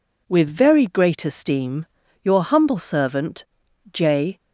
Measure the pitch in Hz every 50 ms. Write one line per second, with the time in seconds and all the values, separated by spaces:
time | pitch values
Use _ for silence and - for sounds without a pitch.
0 | _ _ _ _ _ _ 180 170 160 147 151 160 254 294 311 302 262 190 - 196
1 | 180 175 156 - - 151 - - - - 143 135 131 127 131 151 160 _ _ _
2 | _ _ _ _ _ 196 190 190 175 - 285 311 311 294 262 170 - - - 147
3 | 139 127 131 139 151 165 - - - _ _ _ _ _ _ _ _ 202 _ -
4 | 170 156 147 143 147 180 196 _ _ _